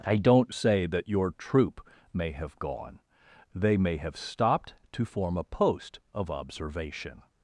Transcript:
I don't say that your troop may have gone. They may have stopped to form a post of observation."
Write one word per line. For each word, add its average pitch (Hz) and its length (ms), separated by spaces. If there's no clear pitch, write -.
I 104 120
don't 123 360
say 101 320
that 87 220
your 95 240
troop - 540
may 85 180
have 73 280
gone. 60 400
They 104 240
may 85 200
have 78 180
stopped - 580
to 120 140
form 87 320
a 82 60
post - 560
of 92 160
observation." 73 920